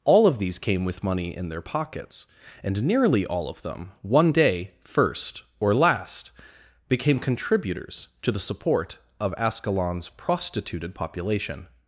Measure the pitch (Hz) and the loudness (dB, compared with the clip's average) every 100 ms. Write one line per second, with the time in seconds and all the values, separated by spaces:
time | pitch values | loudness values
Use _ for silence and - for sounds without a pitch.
0 | - 190 214 120 92 90 - 95 92 87 | 6 6 6 4 -2 -2 0 0 0 -2
1 | 98 92 87 - 90 80 - 156 156 - | -2 -2 -2 -6 -6 -6 -4 -6 -4 -10
2 | - - - _ - - - 98 135 247 | -10 -12 -14 _ -20 -8 -4 0 2 2
3 | 240 113 92 87 71 - 87 - 92 - | 4 2 2 -4 -4 -8 -10 -10 -12 -12
4 | 98 131 170 156 143 90 90 _ - - | 2 4 6 6 4 2 -6 _ -2 2
5 | 101 - - - _ _ 101 113 165 113 | 2 0 -10 -14 _ _ 2 4 4 2
6 | 90 - - - - - - _ _ 127 | -6 -12 -12 -18 -20 -20 -20 _ _ 0
7 | 147 135 - 123 - 220 113 85 - - | 2 2 0 -2 0 0 0 -6 -8 -14
8 | - _ - 101 - 101 175 117 85 - | -18 _ -2 -2 -4 -4 0 0 -2 -12
9 | _ _ 104 90 113 - - 95 90 87 | _ _ -4 -2 -4 -2 -2 0 0 -2
10 | - - - 175 - 107 - 85 85 - | -8 -8 -4 -2 -2 -6 -6 -8 -8 -8
11 | 82 87 92 104 - 71 80 _ | -8 -6 -2 -2 -4 -10 -14 _